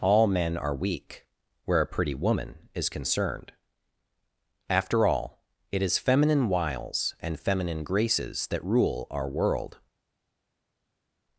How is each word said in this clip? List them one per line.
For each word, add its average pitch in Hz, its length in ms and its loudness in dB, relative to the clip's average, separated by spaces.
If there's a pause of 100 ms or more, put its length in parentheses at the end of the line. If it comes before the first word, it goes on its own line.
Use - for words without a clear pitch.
all 104 240 4
men 87 320 0
are 73 180 -2
weak 82 520 -6 (380)
where 87 160 2
a 76 60 0
pretty 76 280 -2
woman 71 400 -2 (180)
is 87 160 -4
concerned. 69 600 -2 (1160)
After 101 380 2
all, 65 380 -2 (280)
it 95 120 0
is 90 160 -2
feminine 143 500 2
wiles 73 720 -2
and 82 200 -4
feminine 87 440 -2
graces 87 640 -2
that - 160 -4
rule 87 480 2
our 69 180 -2
world. 69 520 -2 (1600)